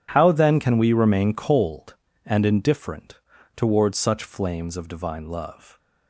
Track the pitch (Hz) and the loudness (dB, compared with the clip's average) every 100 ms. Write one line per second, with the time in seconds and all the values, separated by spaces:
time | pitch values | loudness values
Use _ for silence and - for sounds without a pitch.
0 | - - 175 160 156 151 131 117 117 113 | 0 4 4 4 2 2 2 2 2 4
1 | 110 98 101 110 - 143 90 78 - _ | 4 4 0 -2 0 0 0 -6 -18 _
2 | _ _ - 107 104 104 117 147 - 73 | _ _ -4 0 2 2 0 -2 -6 -12
3 | _ - _ _ _ - 117 107 104 - | _ -20 _ _ _ -6 -2 2 0 0
4 | - 107 - - 95 85 85 90 85 85 | -4 -4 -8 -8 -6 -6 -8 -10 -12 -8
5 | 85 80 78 85 76 - - _ _ _ | -8 -8 -10 -10 -12 -16 -20 _ _ _